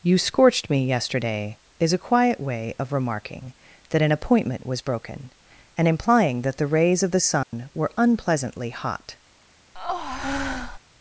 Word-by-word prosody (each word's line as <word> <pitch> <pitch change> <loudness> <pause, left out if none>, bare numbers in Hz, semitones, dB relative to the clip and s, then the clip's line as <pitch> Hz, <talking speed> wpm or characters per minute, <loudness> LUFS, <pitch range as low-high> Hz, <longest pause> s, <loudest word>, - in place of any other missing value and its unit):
You 180 +1 +5
scorched 250 +6 +4
me 135 -4 +1
yesterday 115 -4 -2 0.2
is 165 0 +2
a - - +3
quiet 245 +3 +2
way 115 -4 -5
of 135 -1 -5
remarking 125 -1 -5 0.4
that 160 - +1
an 155 0 +4
appointment 150 - +1
was 130 -1 -4
broken, 130 +1 -7 0.5
and 165 0 +4
implying 160 - +3
that 135 0 -3
the 150 -2 -1
rays 170 +4 +3
of 190 - +1
the 185 - +3
sun 130 -7 0
were 155 -2 -2
unpleasantly 165 - +1
hot. 120 - -8
145 Hz, 140 wpm, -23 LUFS, 125-180 Hz, 0.5 s, You